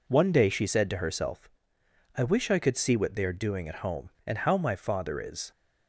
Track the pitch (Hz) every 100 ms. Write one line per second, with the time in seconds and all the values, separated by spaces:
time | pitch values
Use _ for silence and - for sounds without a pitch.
0 | _ 127 190 165 101 - 104 110 98 92
1 | 82 - 67 - - _ _ _ _ _
2 | _ - 123 175 - 185 135 123 - 117
3 | 92 104 92 90 107 98 80 - 98 78
4 | - _ - 113 - 190 151 98 - 98
5 | 85 71 53 82 - _ _ _